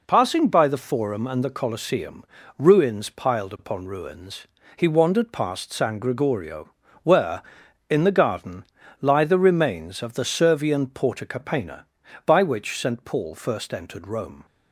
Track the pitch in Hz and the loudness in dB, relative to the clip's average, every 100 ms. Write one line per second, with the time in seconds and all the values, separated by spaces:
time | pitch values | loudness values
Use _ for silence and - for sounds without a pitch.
0 | - 202 247 330 277 175 147 139 - 127 | 4 4 4 2 4 4 4 0 -4 -4
1 | 104 104 123 127 131 - 123 113 - 120 | -2 -4 -4 -4 -4 -4 -6 -6 -4 -4
2 | 76 76 - - - - 147 202 135 104 | -6 -14 -20 -20 -20 2 6 6 4 -2
3 | 104 - 135 117 98 101 - 98 92 95 | -10 -4 -2 -2 -4 -12 -10 -8 -8 -10
4 | 73 78 92 - - _ _ - 170 156 | -10 -14 -16 -18 -20 _ _ -2 2 4
5 | 165 196 233 - 98 92 - - 120 107 | 4 2 -2 -4 -6 -6 -12 -4 -4 -2
6 | 123 123 143 110 78 78 78 _ _ _ | -4 0 0 -2 -6 -12 -14 _ _ _
7 | 151 175 87 87 - - _ _ _ 151 | 2 2 2 -6 -12 -20 _ _ _ 2
8 | 180 190 139 90 95 92 - _ - _ | 4 4 2 0 -10 -16 -18 _ -20 _
9 | 135 143 156 185 185 170 147 85 80 95 | 2 2 4 4 4 4 0 -2 -10 -10
10 | 117 123 123 - 165 156 151 143 131 - | -8 -6 -6 2 2 2 0 -2 -2 -2
11 | 131 98 - 123 - 156 85 65 _ _ | -2 -2 -10 -10 -6 -6 -6 -14 _ _
12 | _ - - 160 190 110 - - 131 117 | _ -8 4 4 4 -2 -6 -6 -4 -6
13 | - 139 82 80 - 107 - 98 85 92 | -6 -6 -6 -8 -6 -6 -8 -12 -12 -16
14 | 90 110 98 - - _ _ | -10 -8 -8 -14 -20 _ _